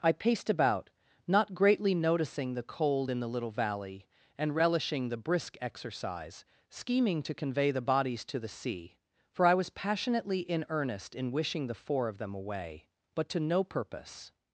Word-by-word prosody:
I 165 0 +6
paced 235 +5 0
about, - - +3 0.4
not 200 +2 +4
greatly 200 +1 +5
noticing 160 -6 +1
the 120 - -4
cold 135 -1 0
in 125 -1 -1
the 120 - -3
little 120 -1 -3
valley, 100 -3 -3 0.3
and 150 0 -1
relishing 160 -6 +2
the 120 - -3
brisk 170 +9 -2
exercise, - - -7 0.2
scheming 240 -11 +1
to 155 - -4
convey 140 0 +1
the 130 -2 -1
bodies 130 -2 +1
to 135 - -4
the 110 - -7
sea, 90 -3 -7 0.4
for 180 - +5
I 175 - +9
was 185 -1 +2
passionately 205 -1 -1
in 170 -2 -2
earnest 135 -11 -3
in 130 -1 -4
wishing 155 0 -1
the 120 - -4
four 130 +3 -1
of 110 - -7
them 100 -1 -7
away; 90 -6 -8 0.3
but 160 -1 -1
to 175 - 0
no 170 +4 +3
purpose. 190 - -8
145 Hz, 175 wpm, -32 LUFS, 120-175 Hz, 0.4 s, I